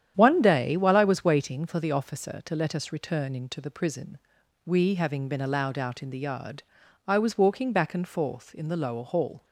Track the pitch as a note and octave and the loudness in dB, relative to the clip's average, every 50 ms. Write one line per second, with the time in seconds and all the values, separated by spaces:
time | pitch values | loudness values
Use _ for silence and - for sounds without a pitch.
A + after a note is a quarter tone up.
0 | _ _ _ F#3+ G#3+ C4 E4 F#4 A#3+ G3+ E3 C3 A#2+ - D3 F3+ F#3+ F#3+ F#3 G#3 | _ _ _ 6 6 8 8 6 6 6 6 4 2 0 0 2 4 6 6 6
1 | G#3 G3 F#3+ - - F3 D3+ D3 - - C3 C3+ E3 - - E3+ D#3 D#3+ C#3+ C#3 | 6 4 2 2 4 4 4 4 2 -2 -8 -8 -8 -4 -4 -4 -2 0 -2 -2
2 | C3+ - D3+ - - - - - - - E3 D#3 D#3+ D3+ - D3+ - - - D3+ | -2 -4 -12 -10 -10 -10 -10 -12 -8 -8 -4 -4 -4 -4 -4 -6 -8 -6 -10 -10
3 | - - F3 D#3 C#3 C3+ C3+ B2+ B2+ B2+ - - C3 D3 _ - F#3 D#3+ - B2+ | -6 -4 -4 -4 -4 -4 -6 -8 -8 -10 -12 -12 -12 -12 _ -4 -4 -4 -4 -6
4 | - - - - _ _ _ _ _ _ _ _ _ E3 F3 F3+ F3+ F#3+ G3+ F3 | -14 -14 -16 -20 _ _ _ _ _ _ _ _ _ 0 2 2 2 2 2 0
5 | E3+ C#3+ C#3+ C#3 C3+ C3 C#3+ C3+ C3+ C3+ C#3 C#3+ C#3 C3+ C3 C#3 C3 B2 B2 - | -2 -2 -2 -4 -4 -4 -2 -2 -2 -2 0 -2 -2 -2 -2 -4 -6 -6 -6 -10
6 | C#3+ C3+ C3 C3 C#3 C#3+ C3 B2 B2 G#2 C3 C#3+ _ _ _ _ _ _ _ _ | -12 -10 -8 -8 -6 -6 -8 -8 -10 -12 -14 -16 _ _ _ _ _ _ _ _
7 | _ - G3 G#3 A3 A3+ - - F#3+ G3 G3+ - C4 C4 A3 F#3+ D#3 - - F3+ | _ 0 0 2 2 0 4 4 4 4 4 0 -4 0 2 0 0 0 -2 -6
8 | F3+ - - F3+ D3+ B2+ A#2+ A#2+ - - - - D#3 D#3 F3 E3+ D3+ B2 A#2 A#2 | -6 -4 -4 -4 -4 -4 -4 -10 -16 -18 -12 -8 -6 -4 -4 -2 -2 -4 -4 -6
9 | A#2+ - - F3 C#3+ A2 - - _ _ | -6 -2 0 0 0 0 -6 -14 _ _